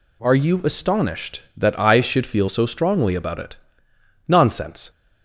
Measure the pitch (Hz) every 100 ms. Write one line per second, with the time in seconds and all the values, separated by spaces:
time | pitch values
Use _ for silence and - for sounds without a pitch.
0 | _ _ 123 135 151 185 156 - - 208
1 | 120 80 - - _ - 107 - 107 117
2 | 123 131 120 104 98 - 117 - 170 202
3 | 107 90 82 85 - - _ _ _ _
4 | _ _ - 175 123 - 78 - - _
5 | _ _